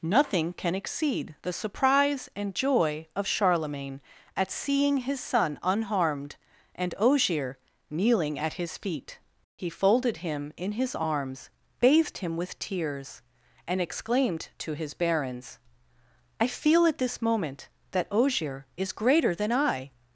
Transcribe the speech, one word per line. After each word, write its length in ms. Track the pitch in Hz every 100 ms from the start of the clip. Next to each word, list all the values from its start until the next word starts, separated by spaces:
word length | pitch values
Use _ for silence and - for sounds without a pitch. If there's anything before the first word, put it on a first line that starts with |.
Nothing 500 | 165 214 294 185 160
can 200 | - 180
exceed 640 | 190 - - 302 196 143 -
the 100 | 180
surprise 720 | - 208 - 262 277 285 285 -
and 200 | - 202
joy 500 | 180 269 254 156 151 160
of 120 | - 196
Charlemagne 720 | - 190 175 151 143 139 135 _ - -
at 140 | - 190
seeing 480 | - - 277 285 285
his 220 | 240 277
son 400 | - 240 160 151
unharmed 760 | - 208 214 202 165 143 143 - _ _ _
and 220 | - 180 -
Ogier 640 | 226 285 - 156 131 135 _ _ _
kneeling 520 | 151 220 220 151 143
at 140 | 151
his 260 | - 170 -
feet. 400 | 202 160 - - _ _ _
He 140 | _ 175
folded 480 | - 196 247 247 -
him 360 | 175 147 147 -
in 140 | 185
his 240 | 208 254
arms, 560 | - 160 151 135 131 - _ _ _
bathed 380 | 247 311 311 -
him 180 | 180
with 220 | 165 180 -
tears, 640 | - 185 156 139 135 - _ _ _ _ -
and 120 | 185
exclaimed 720 | 175 - - 247 254 165 - _
to 160 | -
his 220 | 147 151
barons, 640 | - 170 165 131 123 - - _ _ _ _ _ _ _ _
"I 80 | 247
feel 400 | - 302 330 339
at 100 | 320
this 240 | 247 -
moment 480 | 226 226 156 139 - _ _
that 160 | 185 -
Ogier 560 | 208 269 247 151 135 -
is 180 | - 190
greater 420 | - 226 311 262
than 160 | 175 208
I" 400 | 247 294 135 139 _ _